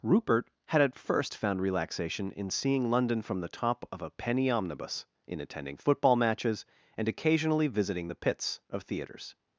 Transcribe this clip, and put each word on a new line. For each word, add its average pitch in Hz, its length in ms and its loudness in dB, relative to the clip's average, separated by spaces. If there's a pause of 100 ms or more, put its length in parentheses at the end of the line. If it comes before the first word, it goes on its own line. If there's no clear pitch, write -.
Rupert 120 460 4 (180)
had 156 140 4
at 135 140 4
first - 420 -2
found 98 240 0
relaxation 92 680 -2
in 98 180 -6
seeing 135 400 0
London 120 320 2
from 98 200 -4
the 85 80 -6
top - 420 -2
of 87 100 -8
a 80 80 -6
penny 131 400 0
omnibus, 92 560 -4 (220)
in 85 120 -6
attending 71 380 -8
football 139 380 4
matches, 113 500 0 (320)
and 110 100 0
occasionally 156 600 2
visiting 95 420 -2
the 85 80 -6
pits - 440 -4 (100)
of 101 140 -6
theatres. - 520 -8 (220)